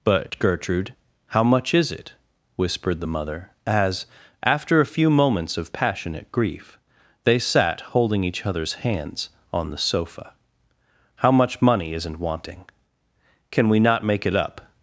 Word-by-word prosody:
'But, - - +1
Gertrude, 95 +8 -1 0.3
how 110 - +2
much 130 +2 +3
is 170 -3 +4
it?' - - -12 0.4
whispered 90 -1 -2
the 85 - -6
mother, 80 +4 -6 0.2
as, 95 -3 +1 0.4
after 155 +2 +3
a 150 - +6
few 160 +3 +2
moments 135 - +2
of 85 - -7
passionate 80 -3 -4
grief, - - -3 0.5
they 120 +1 +5
sat - - +2
holding 110 -5 +1
each 90 +5 -4
other's 85 -6 -3
hands - - -4 0.2
on - - -3
the - - -10
sofa. 85 0 -2 0.8
'How 125 - +4
much 125 -1 +3
money 115 -10 +3
isn't 80 -1 -6
wanting? 85 +2 -7 0.8
Can 110 - +3
we 110 0 +5
not 115 0 +4
make 105 -2 -1
it - - +1
up? - - -3
100 Hz, 150 wpm, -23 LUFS, 85-125 Hz, 0.8 s, a